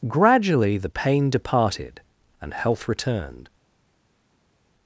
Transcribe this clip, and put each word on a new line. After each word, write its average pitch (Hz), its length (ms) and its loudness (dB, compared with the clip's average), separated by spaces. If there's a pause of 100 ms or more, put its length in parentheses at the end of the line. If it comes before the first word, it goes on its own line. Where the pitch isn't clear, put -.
Gradually 156 720 4
the 95 100 -6
pain 139 420 0
departed 113 680 -2 (400)
and 76 140 -12
health - 340 -2
returned. 87 640 -6 (1400)